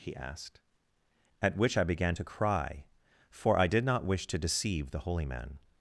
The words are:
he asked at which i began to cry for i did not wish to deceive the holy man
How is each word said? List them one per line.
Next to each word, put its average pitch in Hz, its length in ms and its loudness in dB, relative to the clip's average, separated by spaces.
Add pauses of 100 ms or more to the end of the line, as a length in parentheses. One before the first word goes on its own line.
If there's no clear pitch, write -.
he - 140 -10
asked - 440 -12 (800)
at 95 160 2
which 113 200 2
i 98 60 4
began 85 320 2
to - 100 -6
cry 71 600 -2 (460)
for 104 280 4
i 92 80 6
did 110 200 4
not 127 200 0
wish 92 240 0
to 87 100 -2
deceive 80 520 -2
the 76 100 -6
holy 85 240 -2
man 64 340 -8 (220)